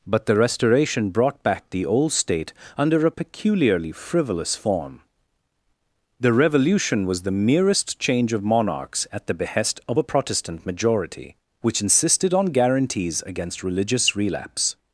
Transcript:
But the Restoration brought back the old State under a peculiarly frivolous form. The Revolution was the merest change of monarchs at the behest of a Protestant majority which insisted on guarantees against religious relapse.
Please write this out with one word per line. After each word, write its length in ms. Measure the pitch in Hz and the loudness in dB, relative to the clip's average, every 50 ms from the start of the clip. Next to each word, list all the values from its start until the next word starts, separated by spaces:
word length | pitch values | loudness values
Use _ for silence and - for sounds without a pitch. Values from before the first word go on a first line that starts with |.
| _ | _
But 200 | - 110 107 - | -2 -2 -2 0
the 100 | - 107 | 2 2
Restoration 760 | 104 117 120 - - 131 113 117 139 151 - - 131 107 98 | 4 2 2 0 0 2 4 4 4 2 0 -2 -2 -2 0
brought 320 | 87 110 120 139 - _ _ | 0 0 0 0 -2 _ _
back 260 | 110 95 - _ _ | -2 -2 -2 _ _
the 160 | - 90 92 | -6 -4 -2
old 260 | - 104 127 151 160 | 0 0 0 0 0
State 420 | - - - - 95 80 80 - - - - - - | 0 -2 -2 -2 -2 -4 -4 -8 -12 -20 -20 -12 -4
under 280 | - 139 156 160 160 156 | -2 0 2 2 2 2
a 60 | 165 | 0
peculiarly 800 | - - 165 _ - - - 214 208 190 147 110 95 85 82 80 | 0 -2 -10 _ -10 -2 0 0 2 4 4 4 4 2 -2 -6
frivolous 640 | 76 - - - - 175 156 120 92 85 78 - - | -8 -12 -10 -2 -2 -2 0 0 -2 -4 -2 -4 -6
form. 460 | - - 110 98 85 76 67 65 - _ _ _ _ _ _ _ _ _ _ _ _ _ _ _ _ _ _ _ _ _ _ _ _ | -4 -2 -2 -2 -2 -4 -10 -16 -20 _ _ _ _ _ _ _ _ _ _ _ _ _ _ _ _ _ _ _ _ _ _ _ _
The 120 | 127 123 113 | 2 4 6
Revolution 720 | 117 147 165 147 143 131 160 202 196 - - 135 107 98 | 6 4 4 4 4 4 4 2 2 0 0 -2 0 0
was 180 | 92 92 90 90 | 0 -2 -2 -2
the 80 | 98 | -2
merest 680 | 95 98 104 117 139 175 190 196 196 - - - - _ | 0 2 2 2 4 4 2 2 0 0 -2 -6 -8 _
change 340 | - - 131 123 123 110 117 | -2 0 2 2 2 0 0
of 100 | 107 98 | -2 0
monarchs 640 | 107 110 117 110 95 76 69 67 - - - - - | 2 2 2 2 0 -4 -6 -8 -8 -8 -8 -8 -6
at 160 | - 104 _ | -8 -10 _
the 60 | - 95 | -6 -4
behest 480 | 80 87 - - 110 110 - - - _ | -4 -4 -2 -2 -2 -2 -2 -6 -8 _
of 120 | - 117 | -2 -2
a 60 | - | -2
Protestant 640 | - - - 139 - - 104 - - - 82 82 - | -2 0 -2 -2 -2 0 -6 -6 -4 -6 -10 -8 -8
majority 720 | 95 92 87 107 117 113 104 85 - - - - 71 - _ _ _ _ _ | -8 -4 0 0 2 2 2 -2 -4 -8 -16 -16 -18 -20 _ _ _ _ _
which 200 | - 117 - - | -2 -2 0 0
insisted 500 | 104 98 - - - 165 - - - 185 | 0 2 2 2 4 2 2 2 2 2
on 160 | 175 185 196 | 2 2 0
guarantees 760 | 185 139 127 123 127 131 135 135 127 - 107 87 85 76 - - | 2 2 4 4 4 4 2 0 -2 -2 -4 -4 -2 -4 -6 -8
against 400 | - 90 90 85 87 - - - | -8 -8 -6 -6 -8 -8 -6 -4
religious 520 | 92 90 95 98 104 127 123 - - - | -2 -2 -2 0 0 0 2 2 0 0
relapse. 600 | 98 104 98 80 67 - - _ - - - - _ _ _ | 0 -2 -2 -2 -4 -8 -10 _ -4 -4 -4 -4 _ _ _